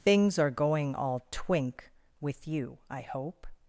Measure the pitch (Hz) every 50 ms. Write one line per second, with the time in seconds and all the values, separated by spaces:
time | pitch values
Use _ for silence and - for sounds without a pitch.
0 | _ 202 202 202 202 208 185 175 151 143 123 - 147 151 156 151 147 139 131 -
1 | 143 135 127 127 - _ - - - - 185 156 131 127 123 - - - _ -
2 | _ _ _ _ 147 147 135 - - 156 156 151 123 - 127 _ _ _ 127 131
3 | 113 - - 131 131 160 - _ - - - _ _